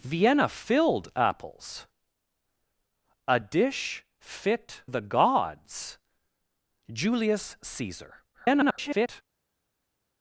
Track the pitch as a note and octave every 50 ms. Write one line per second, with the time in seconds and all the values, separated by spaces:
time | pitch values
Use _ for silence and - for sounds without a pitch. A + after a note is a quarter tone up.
0 | - C3 D#3+ E3 G3 A#3 C#4+ D4 D3+ A#2 - - - - A#3 D4 E4 D4+ E3 G#2
1 | F2 - _ B2+ B2 G2+ - - - D#2 - - - - - - - _ _ _
2 | _ _ _ _ _ _ _ _ _ _ _ _ _ _ _ _ _ _ _ _
3 | _ _ _ _ _ - B2+ A#2+ G#2 G2+ - E3 A#3 C4+ C4+ - - - - -
4 | _ _ _ _ - - - - - G3 A3+ A3+ _ - - - _ - B2 A#2+
5 | G#2 G2+ A2 B2 E3 A#3+ C4+ A3 F#2+ D#2+ D2+ - _ _ - - - - - _
6 | _ _ _ _ _ _ _ _ _ _ _ _ _ _ _ _ _ - A#2 A2+
7 | C#3+ G#3+ B3 A#3+ A3 G#3+ G#3+ G3 - - - _ - - - - A#2+ F#2+ E2+ -
8 | E2 - - - _ _ _ _ - A#3+ C#4 C#4+ C#4 C#4 - - - C#4+ C#4+ G3+
9 | A#3 A#3+ - - _ _ _ _ _ _ _ _ _ _ _ _ _ _ _ _
10 | _ _ _ _